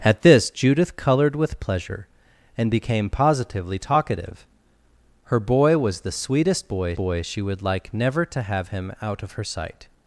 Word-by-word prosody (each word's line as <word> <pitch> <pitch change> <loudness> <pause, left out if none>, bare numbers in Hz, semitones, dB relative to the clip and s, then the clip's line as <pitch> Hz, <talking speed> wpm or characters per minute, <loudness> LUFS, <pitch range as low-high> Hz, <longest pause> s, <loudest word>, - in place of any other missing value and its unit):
At 110 0 +3
this 170 -2 +9
Judith 140 +7 +2
colored 145 +2 +3
with 155 0 -2
pleasure 95 +1 -6 0.5
and 115 -1 0
became 110 -2 -1
positively 120 - 0
talkative. 155 +10 -2 0.8
Her 120 - +1
boy 135 +9 +4
was 100 - -2
the 95 - -7
sweetest 155 - 0
boy 90 -5 -4
boy 90 -2 -3
she 95 - -6
would 100 -1 -5
like 95 -1 -3
never 130 +9 0
to 130 - -6
have 95 -4 -4
him 95 -1 -8
out 105 -1 -6
of 100 -2 -11
her 110 - -8
sight. - - -9
110 Hz, 165 wpm, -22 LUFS, 95-140 Hz, 0.8 s, this